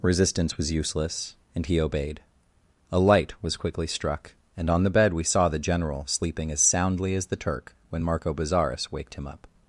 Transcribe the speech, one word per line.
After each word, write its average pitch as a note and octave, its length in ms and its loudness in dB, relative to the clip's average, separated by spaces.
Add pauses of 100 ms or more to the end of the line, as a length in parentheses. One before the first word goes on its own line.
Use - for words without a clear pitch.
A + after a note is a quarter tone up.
Resistance F2+ 560 2
was D2+ 140 -4
useless, D#2+ 640 -4 (180)
and E2 140 -4
he E2+ 120 2
obeyed. D2+ 420 -2 (720)
A F2 60 0
light F#2 360 4 (100)
was E2 120 -4
quickly E2 300 -4
struck, - 480 -6 (240)
and E2 120 -2
on E2+ 140 4
the G2 60 4
bed G#2 240 4
we E2 100 -2
saw F2+ 240 2
the D2+ 120 0
general D2+ 480 -2
sleeping D#2+ 440 -4
as D2 80 -4
soundly F#2 540 2
as F#2+ 140 -2
the - 80 -2
Turk - 400 -6 (160)
when E2+ 120 -4
Marco E2 320 0
Bozzaris D#2 560 0
waked - 260 -10
him C#2+ 120 -10
up. - 180 -16 (220)